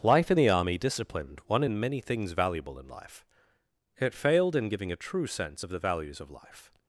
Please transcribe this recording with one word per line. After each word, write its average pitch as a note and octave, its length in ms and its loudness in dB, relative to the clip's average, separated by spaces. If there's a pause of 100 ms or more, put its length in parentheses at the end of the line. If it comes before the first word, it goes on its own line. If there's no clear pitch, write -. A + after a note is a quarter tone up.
Life D3 280 6
in F3+ 80 6
the C#3 120 6
army F2+ 280 4
disciplined E2+ 680 -6
one A2+ 180 2
in G#2+ 180 -2
many B2+ 200 -4
things G#2+ 320 -4
valuable D#2+ 460 -2
in C2+ 80 -18
life. - 380 -18 (720)
It C3 160 -2
failed E3+ 420 2
in A2+ 140 0
giving G2 240 -4
a - 20 -2
true F3 300 -4
sense D#2+ 400 -8
of F#2 60 -12
the F2+ 100 -6
values E2 400 -4
of D2 100 -14
life. - 400 -20 (200)